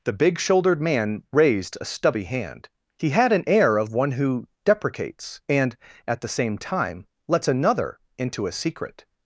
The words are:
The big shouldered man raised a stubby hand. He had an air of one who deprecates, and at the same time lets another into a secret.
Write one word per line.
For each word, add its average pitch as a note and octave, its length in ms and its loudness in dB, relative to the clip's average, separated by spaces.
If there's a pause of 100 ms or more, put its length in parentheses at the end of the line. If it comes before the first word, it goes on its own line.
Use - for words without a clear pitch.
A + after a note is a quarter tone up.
The A#2 100 -2
big D#3+ 260 2
shouldered F#3 420 2
man A2+ 500 0
raised B2+ 480 2
a - 60 -8
stubby A#2+ 380 -2
hand. G2 460 -8 (280)
He D#3 140 0
had A3+ 200 4
an F#3+ 140 2
air D#3 320 4
of A2 160 -2
one C3+ 180 0
who C3 360 -2 (180)
deprecates, - 800 -2
and C3+ 300 2 (300)
at A#2 140 -2
the A#2 60 -8
same A2+ 300 -2
time F#2 480 -6 (220)
lets D#3+ 200 0
another C#3+ 520 0 (180)
into B2 300 -4
a F2 40 -4
secret. - 540 -8 (200)